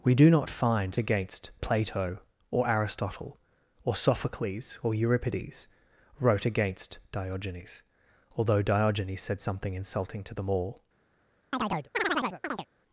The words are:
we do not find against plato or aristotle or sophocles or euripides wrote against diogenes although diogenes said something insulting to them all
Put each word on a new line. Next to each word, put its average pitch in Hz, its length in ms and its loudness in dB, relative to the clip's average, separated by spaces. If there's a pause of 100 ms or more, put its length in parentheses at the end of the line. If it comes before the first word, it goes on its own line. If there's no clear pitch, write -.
we 127 120 6
do 147 160 10
not 156 180 4
find 107 480 0
against 104 640 -2
plato 98 580 -2 (320)
or 120 180 2
aristotle 107 680 -2 (440)
or 113 120 0
sophocles - 880 -2
or 113 100 0
euripides 120 720 0 (540)
wrote 120 260 4
against 104 540 -2 (100)
diogenes 92 720 -8 (540)
although 104 260 4
diogenes 101 640 2
said 101 160 -2
something 95 340 -4
insulting 95 500 -4
to - 120 -12
them 98 140 -4
all 95 340 -2 (2000)